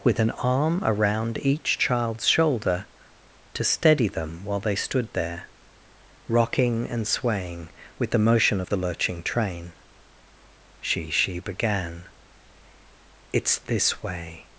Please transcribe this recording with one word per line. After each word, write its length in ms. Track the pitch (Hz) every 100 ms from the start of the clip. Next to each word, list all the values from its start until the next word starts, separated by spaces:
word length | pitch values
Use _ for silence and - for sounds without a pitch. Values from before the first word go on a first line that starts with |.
With 160 | 127 110
an 120 | 113
arm 520 | - 127 127 156 170 208
around 520 | 104 104 107 113 113
each 360 | 139 147 - -
child's 480 | - 123 117 113 -
shoulder 600 | - 160 120 98 90 - - - - - - -
to 120 | -
steady 440 | - - 160 147 107
them 320 | 87 80 82
while 160 | 101 101
they 160 | 107 98
stood 360 | - 131 113
there, 380 | - 82 87 - - - - - - - - -
rocking 640 | 117 113 - 123 113 120
and 180 | 120 107
swaying 600 | - 120 104 90 85 82 - - -
with 140 | 117
the 60 | 110
motion 440 | 107 117 - 98
of 100 | 90
the 100 | 101
lurching 460 | 90 85 - 85
train, 480 | - 123 104 85 87 - - - - - - - - - - -
she 280 | - - 80
she 300 | - - 90
began: 720 | 95 90 110 101 85 85 87 - - - - - - - - - - - -
"It's 260 | 120 - -
this 460 | - 113 - -
way. 440 | 98 87 85 82 -